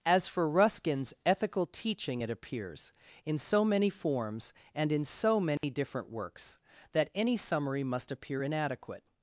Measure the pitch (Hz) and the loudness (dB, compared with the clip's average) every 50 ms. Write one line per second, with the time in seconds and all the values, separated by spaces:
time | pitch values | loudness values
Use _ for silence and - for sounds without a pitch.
0 | _ 165 180 190 - - - 185 170 151 151 180 202 214 - - - 165 143 135 | _ 6 4 4 4 0 -2 0 0 4 6 6 6 6 4 0 -2 0 0 0
1 | 135 - - _ _ 170 190 - 220 196 - 202 175 - - - - 226 214 - | -2 -6 -8 _ _ 2 2 2 0 -2 0 -2 -2 -2 -4 -6 -4 -4 -4 -4
2 | - - 127 120 117 110 117 - - - 127 117 101 90 76 - - - _ _ | -4 -4 -2 -2 -2 -4 -4 -6 -6 -8 -6 -6 -6 -6 -10 -12 -16 -20 _ _
3 | - - - - _ 156 156 147 - - 214 208 214 220 202 202 202 202 - - | -20 -20 -20 -12 _ -4 -4 -4 0 2 2 4 4 4 4 4 2 2 0 0
4 | - 160 139 123 113 107 107 113 - - _ - - - _ 143 156 151 151 147 | -2 0 0 0 -2 -4 -6 -8 -10 -14 _ -20 -20 -10 _ -2 0 2 2 0
5 | 147 - - - - 220 220 214 185 160 147 147 - 143 120 147 135 - - 131 | 0 -2 -4 0 2 2 4 4 2 0 0 0 -2 -4 -2 -2 -4 -2 -4 -8
6 | 101 - 110 113 98 85 _ - - - - _ _ _ - - - _ - 156 | -8 -6 -8 -8 -8 -8 _ -14 -16 -16 -18 _ _ _ -20 -20 -20 _ 0 0
7 | 151 - _ 190 226 240 247 208 - - 170 151 143 139 135 139 139 131 127 123 | 0 0 _ -2 0 0 0 -2 -2 -2 -2 0 0 0 -2 -2 -2 -2 -2 -4
8 | - - 135 - - - 139 135 139 139 156 156 151 139 127 - - - 95 95 | -4 -6 -10 -10 -6 -6 -4 -2 -2 -2 0 0 0 -2 -4 -6 -8 -12 -12 -12
9 | _ _ _ _ | _ _ _ _